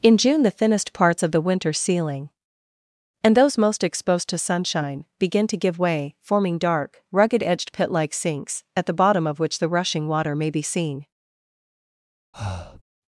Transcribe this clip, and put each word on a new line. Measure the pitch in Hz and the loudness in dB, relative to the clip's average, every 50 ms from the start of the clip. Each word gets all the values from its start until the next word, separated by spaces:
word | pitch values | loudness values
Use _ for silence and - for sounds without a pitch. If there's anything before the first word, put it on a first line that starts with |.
| - | 8
In | 226 226 | 6 6
June | 196 - 254 294 311 | 6 4 2 4 4
the | 269 202 - | 2 2 2
thinnest | - 220 220 214 202 - - _ | 2 2 2 2 0 -2 -6 _
parts | - 185 170 170 - | 2 2 2 4 2
of | 190 160 | -2 0
the | 160 160 156 | 0 0 0
winter | 185 185 185 - 160 | 0 -2 0 -2 -2
ceiling, | 151 - - - 180 175 165 151 139 135 139 143 _ _ _ _ _ _ _ _ _ _ _ _ _ _ _ _ _ _ | -4 -2 -2 0 0 0 -2 -4 -6 -8 -10 -14 _ _ _ _ _ _ _ _ _ _ _ _ _ _ _ _ _ _
and | - 220 220 | 2 4 6
those | 240 269 294 - | 6 6 4 4
most | 233 214 214 214 - - | 2 2 2 2 0 -2
exposed | 170 - - - - 180 175 - - | -2 -2 -4 0 0 0 0 0 -4
to | 180 | -6
sunshine, | 170 - - 180 175 185 - - 165 147 143 139 139 147 _ _ _ | -6 -2 -2 -2 -2 -2 -2 -4 -4 -4 -4 -6 -10 -14 _ _ _
begin | 190 175 - 208 214 | -2 0 2 0 0
to | 214 - | 0 -2
give | 175 190 185 170 | 0 0 -2 0
way, | 175 180 175 165 151 143 147 _ _ | 0 0 0 0 -2 -4 -8 _ _
forming | _ - 208 208 202 180 170 | _ -2 0 0 2 0 -2
dark, | 165 180 175 170 151 139 - _ _ _ _ | 0 0 0 0 0 -2 -6 _ _ _ _
rugged | - 190 214 226 - 220 - | 2 2 2 4 2 0 2
edged, | 170 180 160 - - - | 0 -2 -2 -4 -10 -2
pit | - 185 - | -2 -2 0
like | 180 165 156 147 - | 0 -2 -2 -2 -6
sinks, | - - 175 151 139 - - - - _ _ _ | -6 -4 -4 -4 -4 -8 -10 -12 -12 _ _ _
at | 185 175 | -4 -2
the | - 170 | -2 0
bottom | 165 185 202 208 180 160 | 2 2 4 4 2 0
of | 151 147 143 | -2 -2 -2
which | 160 151 - - | -2 -4 -2 -4
the | 175 | -2
rushing | 160 175 175 185 - - 160 151 | 0 0 -2 -2 -2 -4 -4 -2
water | 156 156 156 156 151 143 | -2 -2 -2 -2 -2 -2
may | 147 156 156 | -2 -2 -2
be | 151 156 | -2 -4
seen. | 151 - - 185 170 151 139 135 147 _ _ _ _ _ _ _ _ _ _ _ _ _ _ _ _ _ _ _ _ _ _ _ _ _ _ - 107 98 90 85 85 - - - _ _ _ _ _ _ _ | -4 -4 -4 -4 -4 -4 -6 -8 -12 _ _ _ _ _ _ _ _ _ _ _ _ _ _ _ _ _ _ _ _ _ _ _ _ _ _ -10 -10 -8 -8 -10 -14 -16 -20 -20 _ _ _ _ _ _ _